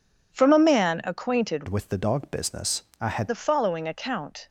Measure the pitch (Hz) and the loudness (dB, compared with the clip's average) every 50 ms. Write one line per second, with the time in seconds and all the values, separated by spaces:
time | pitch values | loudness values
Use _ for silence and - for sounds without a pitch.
0 | _ _ _ _ _ _ _ - 262 269 302 311 311 320 294 226 190 170 165 170 | _ _ _ _ _ _ _ 4 6 6 8 8 8 6 6 4 4 2 0 -2
1 | - - 175 - - 247 247 240 226 - 165 147 147 - 98 101 - _ 104 95 | -4 -8 -8 -6 -4 -2 0 0 0 -2 -4 -6 -4 -4 -4 -4 -2 _ -4 -2
2 | - 107 120 143 - _ - - - - - - - - - - _ _ _ _ | 0 0 0 -2 -4 _ -8 -6 -6 -6 -8 -6 -6 -6 -6 -6 _ _ _ _
3 | 113 110 - - 110 - 233 - - - 302 294 233 190 170 165 160 160 160 - | -6 -4 -2 -4 -4 -4 -4 -4 -2 0 0 2 2 0 -2 -2 -6 -6 -8 -8
4 | - 247 254 180 147 - _ - - _ | -8 -6 -6 -6 -8 -10 _ -18 -20 _